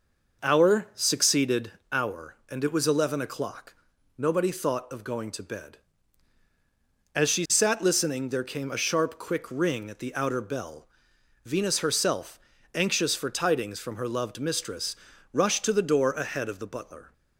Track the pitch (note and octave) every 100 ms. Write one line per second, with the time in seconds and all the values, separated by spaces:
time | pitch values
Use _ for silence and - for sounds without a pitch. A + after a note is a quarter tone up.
0 | _ _ _ _ C3+ D3 F3 G#3+ - -
1 | - C#3 - D3 C3 A#2+ A2+ - _ C3+
2 | A#2 F2 D#2+ - _ C3 D3 D#3+ D3 D3
3 | D3 C#3+ B2 - A#2 - - _ _ _
4 | _ - D3 E3+ F3+ - D#3 B2 - B2
5 | G#2+ A#2+ A2 G#2 F#2+ G#2 D2 - _ _
6 | _ _ _ _ _ _ _ _ _ _
7 | _ C#3+ D3+ - E3+ - G#3+ A3+ F#3 -
8 | E3 C3 C3 C3 B2+ C#3+ C#3 B2 - E3
9 | D#3+ - - E3 - B2+ F3 B2 G#2+ G#2+
10 | B2+ C3+ C3+ B2+ G#2+ C3+ F2 D2+ - _
11 | _ _ _ _ A#2 E3+ G3 - D#3 -
12 | F#3+ A2 - - _ _ _ D#3+ F#3+ -
13 | D#3+ - C3+ - F3 D3 G2+ G2+ - A2
14 | B2 A#2+ A#2+ A#2 D3+ D#3+ - E2+ - -
15 | - - _ C3 G3+ - - G#3 E3 D3
16 | C3 D3+ C3 D3 A2 G2+ G#2+ B2 - D#2+
17 | - _ _